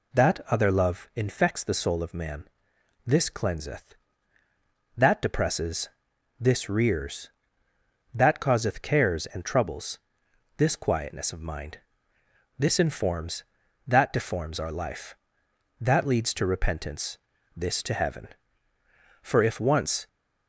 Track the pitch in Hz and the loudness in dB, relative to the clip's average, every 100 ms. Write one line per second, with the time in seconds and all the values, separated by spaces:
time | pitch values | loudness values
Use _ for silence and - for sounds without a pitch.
0 | _ 127 131 - - 113 104 95 90 90 | _ 4 4 2 -2 2 4 4 2 0
1 | - - 104 - 175 - - 95 - 85 | -10 -6 -6 0 0 0 -4 -2 0 -2
2 | 82 85 80 73 - _ _ _ _ _ | -4 -6 -8 -8 -14 _ _ _ _ _
3 | - 151 - - 98 82 71 - _ _ | 0 2 2 -2 -2 -2 -8 -12 _ _
4 | _ _ _ _ _ _ _ _ _ - | _ _ _ _ _ _ _ _ _ 4
5 | 135 208 107 - 87 - 82 82 - _ | 4 4 -2 0 -2 -2 -4 -4 -8 _
6 | _ _ _ _ 120 120 - 104 120 82 | _ _ _ _ 2 2 0 0 2 0
7 | 71 - - _ _ _ _ _ _ _ | -4 -12 -16 _ _ _ _ _ _ _
8 | _ 113 135 - 143 120 110 - - 147 | _ 4 4 4 2 2 2 -4 0 2
9 | 110 82 - 92 - 131 92 69 - - | 2 0 -6 -8 -2 0 0 -6 -10 -12
10 | _ _ _ _ _ - 156 - - 85 | _ _ _ _ _ 0 0 0 0 0
11 | 73 69 - 82 80 76 73 - _ _ | -2 -6 -8 -6 -8 -8 -10 -16 _ _
12 | _ _ _ _ _ - 143 - 165 - | _ _ _ _ _ -2 0 2 2 2
13 | 95 85 82 - _ _ _ _ - 127 | -2 -2 -6 -10 _ _ _ _ 4 4
14 | 143 127 - 90 80 80 80 80 82 - | 4 -2 -2 -6 -4 -6 -6 -6 -6 -8
15 | - - _ _ _ _ _ _ 120 139 | -14 -20 _ _ _ _ _ _ 2 2
16 | 143 120 113 - 92 92 - 82 - 73 | 2 0 0 -2 0 2 2 0 -6 -8
17 | - - _ _ _ - 87 - - - | -10 -12 _ _ _ -6 -4 -4 -4 -2
18 | 76 62 55 - _ _ _ _ _ _ | -2 -2 -18 -20 _ _ _ _ _ _
19 | _ _ - 123 113 - 113 147 - - | _ _ 0 4 4 0 0 0 0 -4
20 | - _ _ _ | -6 _ _ _